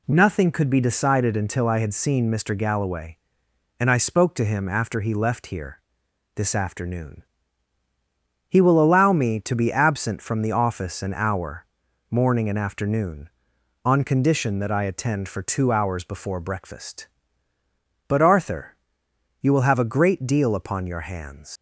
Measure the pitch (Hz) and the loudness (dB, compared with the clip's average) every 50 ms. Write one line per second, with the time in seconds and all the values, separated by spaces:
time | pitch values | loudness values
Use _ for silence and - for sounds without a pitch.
0 | _ - 151 165 196 208 - - 190 175 - - 156 131 131 135 123 123 110 - | _ 2 4 4 4 4 4 2 2 2 2 0 0 2 2 2 2 0 -2 0
1 | 147 139 135 131 120 117 104 110 104 104 - 131 120 117 113 113 113 104 101 - | 0 2 2 2 2 0 0 0 -4 -2 -2 0 0 0 0 0 -2 -2 -4 -4
2 | - 151 139 127 120 113 110 107 - - 107 98 110 107 107 104 101 92 90 82 | -2 -2 0 0 0 0 -2 -2 -2 -4 -4 -2 -2 -2 -2 -2 -2 -4 -6 -8
3 | 80 80 82 _ _ _ _ _ _ _ _ _ _ _ _ _ 120 127 123 120 | -10 -14 -18 _ _ _ _ _ _ _ _ _ _ _ _ _ 2 2 2 2
4 | - - _ 175 180 170 _ - 117 104 110 101 98 92 92 110 113 - - 113 | 0 0 _ 2 2 2 _ -2 -2 -2 0 -2 -2 -2 -2 -2 -2 -2 -4 -4
5 | 101 113 107 104 110 117 117 - - - 95 85 73 67 - _ _ _ _ _ | -2 -2 -2 0 0 -2 -2 -4 -8 -10 -10 -10 -10 -12 -14 _ _ _ _ _
6 | _ _ _ _ _ _ _ - 104 - - 104 98 90 - - 87 87 90 87 | _ _ _ _ _ _ _ -4 -4 -2 -2 -2 -4 -4 -6 -8 -8 -8 -6 -8
7 | 80 69 - - _ _ _ _ _ _ _ _ _ _ _ _ _ _ _ _ | -10 -12 -16 -20 _ _ _ _ _ _ _ _ _ _ _ _ _ _ _ _
8 | _ _ _ _ _ _ _ _ _ _ - 190 185 180 170 160 156 156 175 185 | _ _ _ _ _ _ _ _ _ _ 4 6 6 8 6 6 6 6 6 6
9 | 196 202 190 156 131 117 110 107 - - 127 113 117 117 - 127 147 160 143 - | 6 4 4 2 2 0 -2 -4 -4 -4 -2 0 0 0 2 2 2 2 2 0
10 | - 117 98 - - - 117 110 110 110 101 110 120 120 - - 95 87 - - | -4 -6 -6 -6 -6 -6 -4 -2 -2 0 0 0 0 0 -2 -4 -8 -8 -6 -6
11 | 98 98 92 73 107 107 104 92 85 76 73 87 _ _ _ _ _ _ _ _ | -6 -6 -4 -2 -2 -2 -2 -2 -4 -8 -10 -14 _ _ _ _ _ _ _ _
12 | _ _ 113 120 127 127 123 117 110 107 101 104 104 98 - - 104 101 110 113 | _ _ 0 0 2 2 2 0 0 -2 -2 -2 -4 -6 -4 -4 -4 -2 0 -2
13 | 104 90 78 73 73 - _ _ _ _ _ _ _ _ _ _ _ 123 131 143 | -2 -4 -6 -10 -14 -18 _ _ _ _ _ _ _ _ _ _ _ 0 2 2
14 | 135 - 143 131 127 156 156 - - 117 101 98 101 101 107 101 101 98 92 - | 2 0 0 2 2 2 0 0 -2 -4 -4 -2 -2 -2 -2 -2 -2 -2 -4 -6
15 | - 120 107 98 98 - - 98 92 - - - 135 123 117 107 104 98 92 90 | -6 -4 -4 -4 -6 -8 -8 -8 -8 -6 -2 0 0 2 2 2 0 0 -2 -6
16 | 85 - 101 - - 101 95 90 82 98 95 90 - - - - - - - - | -6 -10 -12 -10 -8 -6 -6 -6 -6 -6 -8 -8 -8 -14 -16 -16 -16 -18 -18 -18
17 | - _ _ _ _ _ _ _ _ _ _ _ _ _ _ _ _ _ _ _ | -20 _ _ _ _ _ _ _ _ _ _ _ _ _ _ _ _ _ _ _
18 | _ _ 139 139 156 170 196 190 - - 92 73 - - _ _ _ _ _ _ | _ _ 0 4 6 6 4 4 2 -2 -8 -8 -8 -14 _ _ _ _ _ _
19 | _ _ _ _ _ _ _ _ - 135 139 139 123 139 135 120 123 110 - 131 | _ _ _ _ _ _ _ _ 0 2 2 4 4 4 4 2 2 0 2 2
20 | 165 185 196 - 131 123 139 147 143 117 104 92 - - 101 95 92 87 87 85 | 2 2 2 0 -2 0 2 2 2 2 0 -2 -4 -4 -6 -4 -4 -6 -6 -8
21 | 80 92 92 85 78 69 69 71 76 - - _ | -8 -10 -10 -10 -12 -12 -16 -18 -20 -20 -20 _